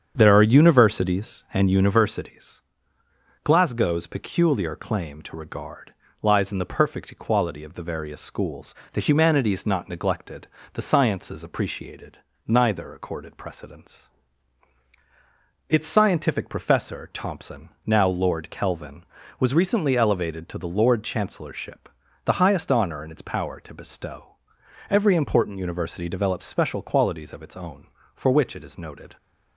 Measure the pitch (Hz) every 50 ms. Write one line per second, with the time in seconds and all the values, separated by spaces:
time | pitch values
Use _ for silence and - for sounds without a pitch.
0 | _ _ _ 127 113 104 101 104 107 110 117 143 160 170 143 127 117 104 - -
1 | 95 90 90 95 110 - - - _ _ - 95 98 92 95 95 95 101 95 113
2 | 107 98 - - 85 - - - - - - - _ _ _ _ _ _ _ _
3 | _ _ _ _ _ _ _ _ _ - 156 175 185 139 120 113 107 87 85 85
4 | - - - - - - - - 170 165 143 104 90 78 76 - - - 113 98
5 | 85 76 71 76 - - - 80 80 76 - 78 73 76 76 - - - _ _
6 | _ _ _ _ - 107 104 101 101 - 104 95 90 - - - 151 143 - 95
7 | - - - _ - - 113 104 92 85 73 73 78 76 82 - 82 87 82 80
8 | 78 76 73 - - - _ - 98 85 71 69 - - - - - - - 104
9 | - - 143 151 160 165 156 143 123 107 98 90 - 110 98 90 - - 90 82
10 | - 98 87 - - - 78 73 - _ _ - - - _ - - - - 143
11 | 135 113 98 92 - - 95 85 80 82 - - 104 92 - - 80 73 76 73
12 | 71 71 _ _ _ _ _ _ _ - 113 123 123 117 98 85 78 71 73 -
13 | - - 82 76 73 - _ - - 85 - - - 78 76 78 - - - -
14 | - _ _ _ _ _ _ _ _ _ _ _ _ _ _ _ _ _ _ _
15 | _ _ _ _ _ _ _ _ _ _ _ _ _ _ 156 151 - - - 214
16 | 214 208 185 156 - 165 127 - 104 - - 101 - - 139 127 - - - 73
17 | 80 - - - - 92 78 76 - - 73 71 78 - _ _ _ 107 110 107
18 | 98 95 92 90 92 92 85 82 80 - - - 104 95 90 82 - 71 69 85
19 | - _ _ - - - - _ 131 120 127 160 190 185 - 202 160 143 131 120
20 | 117 107 101 90 87 82 78 80 80 - - 85 90 85 87 101 110 123 123 110
21 | 113 - - 117 101 90 - - 80 71 - - - - - _ _ - _ _
22 | _ _ _ _ _ - 127 - 180 196 208 170 - - 139 120 104 85 78 73
23 | 78 78 78 - - - - 104 87 73 67 71 _ - 82 - - - - -
24 | - 80 67 64 - _ _ _ _ _ _ _ _ _ - - - - 202 208
25 | 202 214 185 170 143 - - 120 107 101 101 95 92 87 85 87 82 80 - -
26 | 87 85 98 92 101 95 92 87 - - - - 156 - - 101 - - - 139
27 | 127 101 82 82 76 73 - 78 78 - - - 87 82 71 69 - _ _ _
28 | _ _ _ _ - 131 127 147 135 - - - 76 76 - - 85 78 71 -
29 | 76 82 - _ _ _ _ _ _ _ _